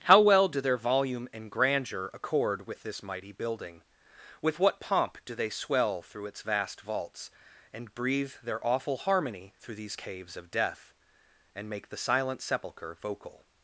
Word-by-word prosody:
How 190 +3 +13
well 195 -2 +9
do 145 -6 -2
their 130 -2 +3
volume 125 +1 +1
and 110 -1 -12
grandeur 130 -5 +2
accord - - -1
with - - -9
this - - -7
mighty 95 0 -8
building! 100 -5 -6 0.6
With - - +1
what - - +5
pomp - - +1
do - - -8
they 110 - -2
swell 110 -8 +1
through 105 +4 -11
its 105 - -9
vast 105 -2 -1
vaults, 105 -5 -6 0.4
and 110 -1 -11
breathe 130 +2 0
their 115 -2 -4
awful 130 +3 +1
harmony 125 - 0
through 115 - -11
these 105 -1 -7
caves 95 -1 -9
of 85 -1 -12
death, - - -1 0.6
and 100 +2 -8
make 105 -1 -8
the - - -10
silent 130 -1 +1
sepulchre 80 +1 -4
vocal! 100 +4 -9
115 Hz, 165 wpm, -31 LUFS, 100-130 Hz, 0.6 s, How